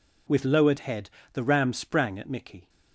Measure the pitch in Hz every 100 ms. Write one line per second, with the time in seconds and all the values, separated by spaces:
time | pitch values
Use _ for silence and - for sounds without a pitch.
0 | _ _ - 143 131 151 147 139 - 110
1 | 104 - - - 120 143 131 117 - 160
2 | 120 98 - 127 - 87 _ _ _